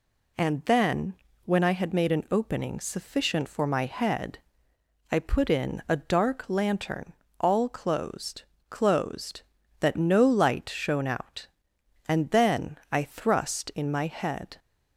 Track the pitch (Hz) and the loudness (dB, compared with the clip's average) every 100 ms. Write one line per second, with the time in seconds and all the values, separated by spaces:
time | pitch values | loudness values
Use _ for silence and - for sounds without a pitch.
0 | _ _ _ - 165 147 - 240 185 147 | _ _ _ -4 -2 0 2 2 4 0
1 | 160 185 _ _ - 180 180 185 175 185 | -4 -8 _ _ 0 4 4 0 0 0
2 | 165 156 - 196 220 131 127 131 - 185 | 2 0 0 -2 0 -4 -4 -6 -8 -8
3 | - - - 165 135 - 147 135 127 - | -4 -2 0 -2 -4 -2 -2 0 -2 -2
4 | 226 - - - _ _ _ _ _ _ | -2 -2 -6 -12 _ _ _ _ _ _
5 | _ 160 - - 277 143 131 - - 160 | _ -4 0 0 2 0 0 -6 -2 -4
6 | - 175 233 262 - 190 208 202 - - | 2 2 2 -2 -4 0 0 -2 -4 -10
7 | - - _ _ 170 208 240 - 180 160 | -10 -20 _ _ 2 2 0 -4 -2 -2
8 | - - - - _ _ _ - 208 165 | -4 -10 -12 -14 _ _ _ 0 2 2
9 | - - - - _ _ _ _ 151 - | 0 -8 -12 -14 _ _ _ _ 0 2
10 | 165 196 262 226 147 127 - - - 147 | 4 6 6 6 4 2 -6 -6 -2 -2
11 | 135 123 - - - _ _ _ _ _ | -2 -4 -8 -16 -18 _ _ _ _ _
12 | - 160 147 226 233 135 - 151 _ 143 | -2 0 4 4 4 2 -4 -12 _ -4
13 | 147 - 220 190 - - - 156 147 147 | -4 -4 0 0 0 -8 -8 -4 -2 -2
14 | 156 - 170 135 - - _ _ _ | -4 -4 -6 -6 -10 -18 _ _ _